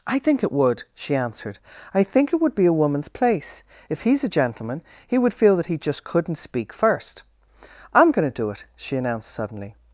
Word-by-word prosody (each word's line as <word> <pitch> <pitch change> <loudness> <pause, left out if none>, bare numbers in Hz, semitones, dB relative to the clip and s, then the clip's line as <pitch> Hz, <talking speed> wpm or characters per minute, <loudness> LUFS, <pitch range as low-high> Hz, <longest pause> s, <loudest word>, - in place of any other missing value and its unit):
"I 265 - +1
think 275 -1 +2
it 205 - 0
would," 130 -4 +1
she 145 - -2
answered. 110 -5 -4 0.3
"I 195 +1 +5
think 265 - +1
it 335 - +2
would 310 -5 +2
be 190 - +3
a 175 - +5
woman's 150 -2 +1
place. 225 - -1 0.2
If 155 0 -5
he's 275 +5 +2
a 230 -10 -1
gentleman, 125 0 -2 0.2
he 250 - 0
would 245 -1 +3
feel 205 -4 +5
that 170 - -2
he 170 -3 -3
just 145 0 -3
couldn't 170 -1 -1
speak 120 -6 -4
first. 225 0 0 0.7
I'm 325 -1 +8
going 155 - +1
to 120 - -8
do 105 - -1
it," 100 - -12
she 135 - -5
announced 120 -3 -4
suddenly. 105 -1 -9
155 Hz, 210 wpm, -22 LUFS, -, 0.7 s, I'm